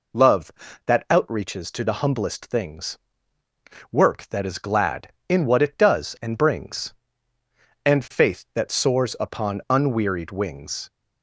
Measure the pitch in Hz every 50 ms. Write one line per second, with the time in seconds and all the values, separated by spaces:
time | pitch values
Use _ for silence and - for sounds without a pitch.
0 | _ _ - 113 131 131 107 92 78 - _ _ - - - - _ - 120 120
1 | - _ 165 180 180 - 117 107 98 - - 95 82 - - - 117 110 104 -
2 | - 139 135 117 104 87 - - - _ - 120 95 78 76 82 - - - _
3 | _ _ _ _ _ _ _ _ _ _ _ _ _ - - - - _ - 131
4 | 190 120 - - - _ - 101 95 95 92 - - 101 104 104 98 82 64 69
5 | - - _ _ _ _ 180 185 156 113 123 127 147 143 _ - 208 202 123 82
6 | - - - _ - 113 113 - 147 156 117 78 - - - - - - _ _
7 | _ _ _ _ _ _ _ _ _ _ _ _ _ _ _ _ _ 143 143 143
8 | 127 - - - 156 110 92 - - _ _ 117 - - - - - 143 127 131
9 | 127 117 - - 107 - - - 110 101 98 98 - _ 127 135 143 139 117 113
10 | 104 98 92 87 85 - 101 95 101 87 69 69 73 - - - - - _ _
11 | _ _ _ _